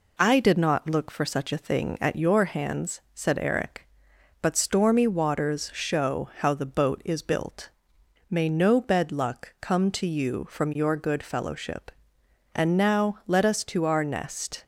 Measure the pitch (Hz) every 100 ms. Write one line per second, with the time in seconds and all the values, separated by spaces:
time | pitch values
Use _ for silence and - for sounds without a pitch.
0 | _ - 190 269 214 175 165 143 156 156
1 | 143 - 151 139 - - - 139 147 -
2 | 147 - 165 214 185 151 147 143 170 -
3 | _ - - 147 - - - - _ _
4 | _ _ _ _ 165 - - 196 220 233
5 | 240 170 156 143 143 147 - - - 165
6 | 135 143 139 - 147 143 135 - 139 143
7 | - 160 - 156 - - - _ _ _
8 | _ _ _ 170 160 160 190 247 240 185
9 | 156 143 123 127 - _ - 180 190 -
10 | 180 156 131 107 - - 151 147 151 156
11 | 151 147 - 131 85 71 - - - _
12 | _ _ _ _ _ - 165 175 208 208
13 | 208 202 - 185 214 214 - 185 160 156
14 | 151 120 - - - -